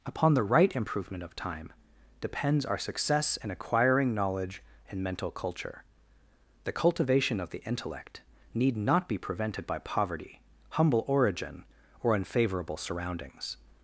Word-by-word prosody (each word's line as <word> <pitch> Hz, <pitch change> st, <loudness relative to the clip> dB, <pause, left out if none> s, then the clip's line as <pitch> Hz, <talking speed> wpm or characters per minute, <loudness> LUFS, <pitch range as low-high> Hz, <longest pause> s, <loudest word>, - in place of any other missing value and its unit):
Upon 160 Hz, -1 st, +4 dB
the 130 Hz, -, +4 dB
right 170 Hz, -, +6 dB
improvement 100 Hz, -6 st, -4 dB
of 85 Hz, -, -13 dB
time 80 Hz, -3 st, -7 dB, 0.5 s
depends 145 Hz, -1 st, 0 dB
our -, -, -1 dB
success 150 Hz, 0 st, +1 dB
in 105 Hz, -, -4 dB
acquiring 125 Hz, +6 st, +3 dB
knowledge 95 Hz, -, -2 dB, 0.3 s
and 95 Hz, -1 st, -5 dB
mental 95 Hz, -1 st, -4 dB
culture. -, -, -7 dB, 0.8 s
The -, -, -3 dB
cultivation 135 Hz, -, +3 dB
of 90 Hz, -, -6 dB
the -, -, -9 dB
intellect -, -, -6 dB, 0.3 s
need 125 Hz, 0 st, +2 dB
not 175 Hz, -, +3 dB
be 105 Hz, -, -1 dB
prevented 105 Hz, +4 st, -4 dB
by -, -, -3 dB
poverty, -, -, -3 dB, 0.3 s
humble 150 Hz, -8 st, +4 dB
origin, 130 Hz, -10 st, +1 dB, 0.4 s
or 115 Hz, -2 st, +4 dB
unfavorable 95 Hz, -6 st, 0 dB
surroundings. 85 Hz, 0 st, -6 dB
110 Hz, 135 wpm, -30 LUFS, 95-135 Hz, 0.8 s, right